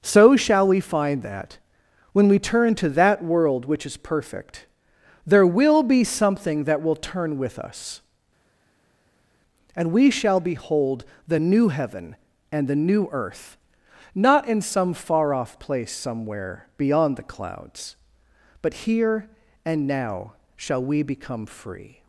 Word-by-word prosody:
So 225 +5 +8
shall 205 -5 +3
we 190 0 +4
find 145 -6 -3
that 100 -1 -12 0.6
when 205 +1 +6
we 200 0 +5
turn 230 0 +2
to 170 -6 -2
that 180 +5 +3
world 160 -7 0
which 150 +1 -4
is 145 - -10
perfect 155 -4 -8 0.6
there 200 -1 +7
will 295 - +4
be 255 -1 +4
something 195 -8 -1
that 150 -1 -1
will 160 0 -1
turn 160 -1 -6
with 130 -5 -7
us, - - -12 1.7
and 170 -1 -3
we 260 +7 +6
shall 200 -6 +1
behold 150 -7 -3 0.2
the 165 -1 0
new 200 +8 +3
heaven 95 - -8 0.4
and 145 -3 -2
the 140 - -2
new 185 +5 +1
earth; - - -9 0.6
not 270 +7 +4
in 220 -3 0
some 180 -1 -1
far 155 -2 -1
off 125 -5 -6
place 130 -5 -6
somewhere 105 -7 -9
beyond 145 -1 +1
the - - -13
clouds, - - -13 0.7
but - - -3
here 225 -1 -2 0.4
and 155 -3 -2
now 120 -10 -6 0.2
shall 125 - -5
we 145 +3 -1
become 125 -6 -8
free. - - -17
160 Hz, 140 wpm, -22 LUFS, 140-200 Hz, 1.7 s, So